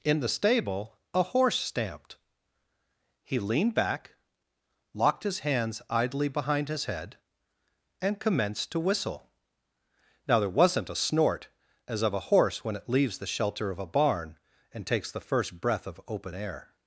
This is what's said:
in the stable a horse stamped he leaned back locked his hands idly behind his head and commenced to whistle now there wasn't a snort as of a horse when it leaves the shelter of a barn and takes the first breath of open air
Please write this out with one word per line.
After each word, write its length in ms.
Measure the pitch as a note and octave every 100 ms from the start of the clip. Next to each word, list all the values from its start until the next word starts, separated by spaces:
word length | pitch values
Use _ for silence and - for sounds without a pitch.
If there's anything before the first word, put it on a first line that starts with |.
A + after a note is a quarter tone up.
in 160 | D#3 D3
the 100 | B2
stable 680 | - G#3 B3 A2+ F#2+ A2 _ _
a 80 | F#3
horse 380 | F3+ B3+ B3+ -
stamped 580 | - - G#2 D2 _ - _ _ _ _ _ _ _ _ _ _
he 140 | _ C3
leaned 380 | G2+ A#2+ A3+
back 400 | A3 F#2+ C3+ - _ _ _ _ _ _ _ _
locked 300 | G#2 B2 -
his 160 | G#3 F3+
hands 420 | D3+ C3 A2+ A2+ -
idly 380 | A#2 B2 C#3 D3
behind 420 | C#3+ C3+ C#3+ D3
his 160 | D3+
head 320 | - E2+ F2+ - _ _ _ _ _ _ _ _
and 180 | F#3+ G3+
commenced 520 | A3 D#3+ G#2 G#2 -
to 80 | E3
whistle 520 | E3+ G3 - D2+ _ _ _ _ _ _ _ _ _ _ -
now 120 | A#2
there 100 | G2+
wasn't 400 | F#2 F3+ B2 F#2+
a 60 |
snort 540 | - - D#3 C#3+ E2+ - _ _ _ -
as 140 | A2
of 120 | G#2+
a 180 | F#2+ -
horse 340 | G3 A2 -
when 120 | A2+ G2+
it 120 | -
leaves 300 | C3 C3 -
the 80 | F#2+
shelter 440 | - G#2 - G#2
of 80 | F2+
a 80 | F#2
barn 520 | C#3 D3 F#2 D#2+ D#2+ _ _ _
and 140 | - G2+
takes 260 | A2+ -
the 80 | G2
first 400 | - C3 A2 E2+
breath 260 | A#2+ G#2+
of 140 | - E2+ -
open 280 | G#2 F#2
air 400 | F2 G#2 D#2 - _